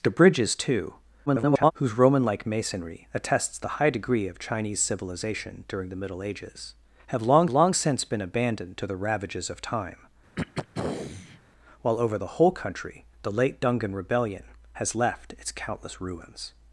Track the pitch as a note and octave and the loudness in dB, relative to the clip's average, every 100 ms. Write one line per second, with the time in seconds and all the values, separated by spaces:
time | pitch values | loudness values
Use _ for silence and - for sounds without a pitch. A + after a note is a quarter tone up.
0 | A2+ F#2+ F3+ D#3 G#2+ - - A#2 E2 - | 0 8 8 8 0 0 -2 -2 -2 -12
1 | _ _ C#3+ C3+ C3+ C#3+ D3+ - C3 A2 | _ _ 0 2 4 4 4 2 -2 6
2 | B2+ C#3 A#2 G#2 A2 A2 G#2 G2 E2 E2+ | 6 6 2 0 -2 -2 -2 -6 -8 -12
3 | - - - C3 - - G#2 - D3+ B2 | -8 -6 0 0 0 -6 -8 0 0 0
4 | A2 A#2+ F#2+ F2 - A2 G#2+ G2+ - G2+ | 0 0 0 -8 -6 -4 -2 -2 -2 -2
5 | F#2+ F2+ A2 G2+ G2 G2 G2 G2+ F#2 F#2+ | -4 -6 -6 -6 -8 -14 -8 -6 -6 -8
6 | F#2+ F2+ G2+ G2 - - - - _ _ | -8 -6 -6 -8 -12 -14 -18 -20 _ _
7 | - B2+ A2 D3 E3+ C3 F3 F3 D#3+ B2+ | -6 -2 6 6 6 4 4 4 0 0
8 | - A2 F#2 A#2 A#2+ A2 F2+ F#2+ F#2+ F#2+ | -2 -4 -2 0 0 -2 -8 -8 -6 -4
9 | G#2 G#2+ F#2+ F#2+ - E2+ - A2+ F2 - | -2 -2 -2 -6 -8 -10 -6 -4 -6 -12
10 | - _ _ - - - - - - - | -20 _ _ -8 -6 -8 -6 -6 -4 -6
11 | - - - - _ _ - - B2 A2+ | -10 -14 -18 -20 _ _ -20 -4 -2 0
12 | A#2 G#2+ F#2 - F3 F3+ G#2 F2 - - | 0 0 -6 4 4 4 -8 -6 -12 -14
13 | - - A2 G#2 C3+ - B2+ B2 G#2 G2 | -20 -10 -4 0 0 2 0 0 -2 -4
14 | F2+ A#2+ A2+ F#2+ - - - - A2 A2 | -2 0 0 -6 -14 -20 -20 -6 -4 0
15 | A#2 - - - - - - - - - | -2 -2 -16 -12 -12 -10 -10 -10 -12 -10
16 | F#2 E2+ - - - - - | -8 -8 -12 -16 -16 -16 -20